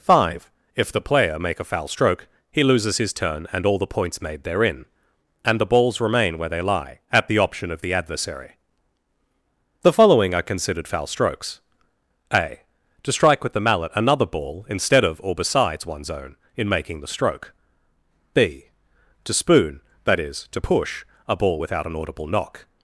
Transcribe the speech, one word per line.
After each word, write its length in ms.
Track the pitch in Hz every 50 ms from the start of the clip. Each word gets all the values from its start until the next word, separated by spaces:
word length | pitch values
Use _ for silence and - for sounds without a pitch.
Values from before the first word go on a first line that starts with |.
Five, 480 | _ - 180 151 101 82 73 - - _ _ _ _ _ _
If 160 | - 107 -
the 100 | - 131
player 360 | - - 143 139 113 82 78
make 220 | 78 87 85 85 -
a 40 | -
foul 240 | - - 85 76
stroke 400 | 71 - - 135 104 90 - - _ _ _ _ _
he 120 | - 151 143
loses 340 | 135 131 117 104 110 98
his 160 | - 113 98 -
turn 320 | - - 82 78 78 82 - -
and 120 | 92 90
all 120 | 101 101
the 100 | 92 95
points 340 | - - 110 92 85 - -
made 220 | 90 80 78 73 _
therein, 420 | 82 85 98 117 104 73 - - _ _ _ _ _ _ _ _ _ _ _ -
and 160 | 117 110 110
the 40 | 107
balls 360 | 95 120 123 123 123 110 -
remain 380 | 117 107 113 120 110 87 80 80
where 100 | 82 80
they 120 | 82 85
lie, 380 | 87 98 101 85 69 67 65 _ _ _
at 180 | - 117 -
the 100 | - 110
option 320 | 107 98 90 - - 101 87
of 120 | 82 82
the 120 | - 90 90
adversary. 580 | 92 85 85 80 76 - - 76 67 65 - _ _ _ _ _ _ _ _ _ _ _ _ _ _ _ _ _ _ _ _ _ _ _ _ _ _
The 100 | - 180
following 420 | - - 226 208 165 117 98 92 90
are 80 | 87
considered 460 | - - 104 92 - - 90 82 80
foul 180 | - - 82 73
strokes: 540 | - - - 127 92 69 _ - - - _ _ _ _ _ _ _ _ _ _ _ _ _ _ _
A, 280 | - 101 82 78 - _ _ _ _ _ _ _ _ _ -
To 80 | -
strike 320 | - - - 156 143 - -
with 80 | 120
the 80 | - 104
mallet 320 | 104 113 110 87 82 82 -
another 320 | 107 110 131 147 135 113
ball 400 | 95 - 80 71 69 76 90 104 -
instead 340 | 107 92 - - 139 131 107
of 160 | 85 80 -
or 140 | - 95 90
besides 500 | - 87 - - 139 120 87 78 76 -
one's 240 | 85 78 73 71 80
own 260 | 80 71 67 67 76 _ _ _ _
in 140 | - 110 101
making 320 | 98 82 78 - 85 78
the 120 | 67 - -
stroke. 400 | - 135 107 69 - - - _ _ _ _ _ _ _ _ _ _ _ _ _ _ _ _ _
B, 360 | 139 117 82 69 65 - _ _ _ _ _ _ _ _ _ _ _ _
To 80 | - 113
spoon, 480 | - - - 170 135 87 76 69 69 _ _ _ _ _
that 120 | - 98
is, 300 | 85 76 73 - - - _
to 100 | - 95
push 460 | - - 185 117 78 - - - - _ _ _ _
a 80 | - 107
ball 240 | 92 104 95 85
without 300 | 76 80 - 95 80 -
an 80 | 85 82
audible 320 | 80 80 - - - 78
knock. 400 | 76 95 104 82 - - - - _ _ _